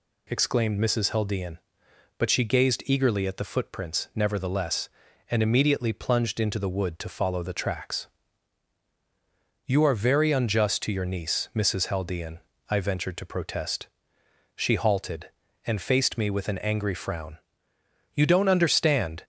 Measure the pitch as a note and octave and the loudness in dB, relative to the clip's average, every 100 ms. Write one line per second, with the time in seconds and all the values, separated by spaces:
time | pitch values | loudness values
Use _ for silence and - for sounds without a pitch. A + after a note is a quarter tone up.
0 | _ _ _ A2+ - B2 A2+ G2+ G#2+ A#2 | _ _ _ -4 0 2 2 2 0 0
1 | G#2 A2 G#2 G2 F2 E2 _ _ _ - | 0 0 0 -2 -4 -10 _ _ _ -20
2 | _ _ A2+ - A2+ B2+ C3 A#2+ - C3+ | _ _ 0 0 2 4 4 0 -2 2
3 | C3 G2+ F#2+ - G#2 - - - E2+ E2 | 2 2 -2 -4 -4 -2 -4 -8 -6 -6
4 | - A2+ G#2 G#2 F2+ F#2+ E2+ - - _ | -6 0 0 0 -2 -2 -2 -6 -8 _
5 | _ _ _ A#2 A2 B2 D3 C#3 A#2+ A2 | _ _ _ 0 4 4 4 2 0 -4
6 | - A#2+ A#2 - A2 G2+ G2 F#2+ F#2 E2 | 0 2 2 0 -2 0 -2 0 -2 -4
7 | F2+ - F#2+ F#2 F2 E2+ G#2+ D#2+ - - | -12 -2 -2 -2 -4 -4 -4 -6 -6 -8
8 | - _ _ _ _ _ _ _ _ _ | -10 _ _ _ _ _ _ _ _ _
9 | _ _ _ _ _ _ - C3+ D3+ A#2 | _ _ _ _ _ _ 0 2 4 4
10 | A#2 C#3+ D#3 C#3 A#2+ G#2+ G#2 - - F#2+ | 2 2 2 2 2 2 2 0 -2 -2
11 | F2+ F#2 D#2+ - - A2+ G#2 G2 - G2 | -2 -4 -4 -4 -2 -2 0 0 -2 -2
12 | F2+ F2 E2 E2 _ _ _ G#2 F#2+ F#2 | -2 -4 -6 -10 _ _ _ 0 0 -2
13 | - F2 F2 F#2 E2+ F2 D#2 - - _ | -4 -6 -6 -6 -4 -6 -6 -8 -10 _
14 | _ _ _ _ _ - - G#2 A2 G2 | _ _ _ _ _ -6 -2 2 2 0
15 | - D#2+ - _ _ _ - G#2+ - B2+ | -2 -10 -10 _ _ _ -4 -4 2 2
16 | - - G#2 G2 G2+ G2+ G#2+ G#2+ G2+ F#2 | 2 0 0 0 -2 -2 -2 0 0 -2
17 | - E2 D#2 D#2+ _ _ _ _ _ _ | -4 -6 -8 -14 _ _ _ _ _ _
18 | _ - D3 F3+ G3 F#3 E3 - D#3+ C#3 | _ 0 4 4 4 4 4 2 2 2
19 | E2+ D#2+ | 0 -4